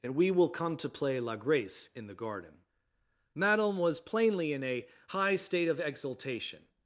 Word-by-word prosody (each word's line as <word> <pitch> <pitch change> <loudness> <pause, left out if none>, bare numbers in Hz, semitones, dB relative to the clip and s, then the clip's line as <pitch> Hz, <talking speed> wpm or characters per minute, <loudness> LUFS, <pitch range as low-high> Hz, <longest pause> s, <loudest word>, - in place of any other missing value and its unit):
and 125 +2 -6
we 175 +4 +5
will 180 -3 +5
come 165 -1 -3
to 145 -3 -2
play 135 -3 -2
la 115 -2 -4
grace 105 -3 +1
in 115 -4 -12
the 100 - -14
garden.' 105 -5 -9 0.7
Madame 205 +3 +3
was 170 -2 +1
plainly 210 -6 +1
in 140 -2 -3
a 125 -2 -3 0.2
high 195 0 +2
state 180 -3 +3
of 165 0 0
exultation. 135 -6 -5
155 Hz, 175 wpm, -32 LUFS, 125-185 Hz, 0.7 s, we